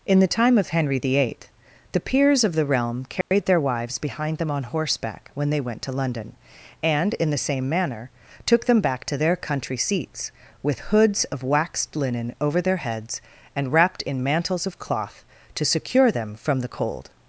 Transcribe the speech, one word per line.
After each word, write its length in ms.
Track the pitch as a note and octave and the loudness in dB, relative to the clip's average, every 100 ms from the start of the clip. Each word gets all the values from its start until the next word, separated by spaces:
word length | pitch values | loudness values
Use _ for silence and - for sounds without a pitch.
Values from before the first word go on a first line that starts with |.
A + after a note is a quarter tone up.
| - | 4
In 120 | F#3+ | 4
the 80 | F#3+ | 4
time 300 | - A#3+ A#3+ | 4 4 4
of 120 | - | 2
Henry 280 | E3 D3 C3+ | 0 0 0
the 180 | C3 | 2
Eighth. 360 | C#3 B2 - - _ _ - _ | 2 2 -2 -16 _ _ -20 _
the 80 | F3 | -4
peers 440 | - C4+ C#4+ C#4 | 0 4 4 4
of 100 | G3+ | 2
the 120 | D#3+ | 2
realm 400 | C#3+ C3 A#2+ A#2+ | 2 2 0 -4
carried 400 | C3 - - G3+ | -6 -6 0 0
their 160 | G3 F3 | 4 2
wives 380 | C#3 A#2+ A#2 - | 2 -2 -4 -4
behind 400 | D3 - D3+ D#3 | -6 -4 -4 -2
them 120 | D#3+ | -2
on 140 | C#3+ | -2
horseback 680 | A#2 D#3 D#3 - A2+ F#2+ - | -2 -4 -4 -4 -6 -8 -12
when 160 | - D3 | -4 0
they 100 | D3 | 0
went 220 | B2 A2+ | -2 -6
to 100 | - | -6
London; 460 | C3 C3 A#2 A2 - - - - - | -2 -2 -4 -8 -14 -20 -20 -20 -4
and, 340 | D#3+ D3 F#3+ G#3+ | 0 0 0 0
in 160 | D#3 | 0
the 60 | D3 | 0
same 300 | - C3+ C3 | -2 -2 -2
manner, 420 | E3 E3 A2 B2 _ - - - | -2 -2 -6 -12 _ -20 -12 0
took 200 | A3+ - | 2 4
them 140 | A#3 | 2
back 240 | D#3 B2+ | 2 -4
to 140 | - C3+ | -6 0
their 180 | D#3 F3+ | 0 0
country 400 | - C#3 - C3 | -2 -4 -4 -6
seats, 560 | - G3 - - - _ - - | -2 -4 -4 -12 -14 _ -20 -6
with 160 | C#3 C3+ | -4 -4
hoods 460 | - G#3+ A3 G3+ - | 2 4 4 2 -4
of 180 | C#3 | -4
waxed 540 | C3 D3 E3 - - D#3 | 0 0 0 -6 -6 -2
linen 360 | C3+ A#2+ A#2 - | -2 0 -4 -2
over 220 | D3 E3 | 0 2
their 160 | F3+ F#3 | 0 0
heads, 420 | C3+ A2+ A2+ - - - - | -2 -6 -8 -12 -14 -20 -8
and 200 | - C3+ | -4 2
wrapped 280 | D#3 F3+ - | 4 2 0
in 200 | - C3+ | -6 -2
mantles 420 | C3 D#3 - F3+ F#3+ | 0 0 0 -4 -4
of 140 | - | -8
cloth, 420 | - A#2+ G#2 - _ - - | -4 -4 -4 -12 _ -20 -16
to 120 | - D3+ | -4 -2
secure 460 | D#3+ - B3+ C4 | -2 2 4 4
them 260 | B2+ G#2+ G#2+ | 2 -6 -6
from 240 | - C3 | -2 0
the 80 | B2 | -2
cold. 400 | - A2+ C#2 - _ | -4 -4 -4 -12 _